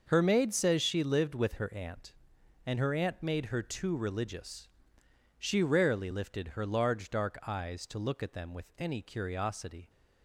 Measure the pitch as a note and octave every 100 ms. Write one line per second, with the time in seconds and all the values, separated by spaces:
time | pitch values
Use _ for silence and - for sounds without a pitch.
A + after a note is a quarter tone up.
0 | - E3 F3 A3 C4 - F#3 E3 - F3
1 | C#3 C#3 D#3 C3 A2+ - G#2 G#2 F2 E2+
2 | - - - _ - _ - A#2+ C#3 D3
3 | F3+ - D#3+ D#3 A#2+ B2 G#2+ - F#3 D#3
4 | G#2+ G2 A#2 E2 - - - _ _ _
5 | _ _ _ _ - G3+ D#3+ D#3+ F3 G#2
6 | F#2+ F#2+ G2 G#2 E2+ A2 G2+ A2 A#2+ A2
7 | F#2+ A2 G#2 - - G2+ F2 F2+ - G#2+
8 | A2 C#3 G2+ F#2 E2+ F2 - - E3+ B2+
9 | - A#2 F#2 F2+ G#2+ - F2+ E2+ F2 _
10 | _ _